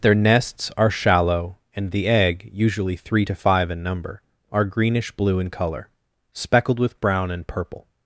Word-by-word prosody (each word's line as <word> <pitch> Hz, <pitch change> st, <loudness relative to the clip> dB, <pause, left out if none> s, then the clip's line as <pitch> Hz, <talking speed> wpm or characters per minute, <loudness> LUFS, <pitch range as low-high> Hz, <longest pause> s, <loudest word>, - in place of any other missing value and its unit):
Their 105 Hz, -3 st, +6 dB
nests 110 Hz, +3 st, +3 dB
are 110 Hz, +1 st, +5 dB
shallow 85 Hz, -1 st, +2 dB, 0.2 s
and 100 Hz, -3 st, -5 dB
the 100 Hz, +1 st, -2 dB
egg, 100 Hz, -2 st, +2 dB
usually 100 Hz, -3 st, -1 dB
three 105 Hz, +4 st, 0 dB
to 100 Hz, -, -5 dB
five 95 Hz, -1 st, +2 dB
in 85 Hz, -1 st, -7 dB
number, 90 Hz, -1 st, -7 dB, 0.3 s
are 105 Hz, 0 st, +2 dB
greenish 115 Hz, +4 st, -1 dB
blue 100 Hz, -2 st, 0 dB
in 90 Hz, -1 st, -4 dB
color, 85 Hz, -3 st, -6 dB, 0.4 s
speckled 120 Hz, 0 st, +2 dB
with 125 Hz, 0 st, -1 dB
brown 95 Hz, -3 st, 0 dB
and 90 Hz, -1 st, -7 dB
purple. -, -, -9 dB
100 Hz, 170 wpm, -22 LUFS, 90-110 Hz, 0.4 s, Their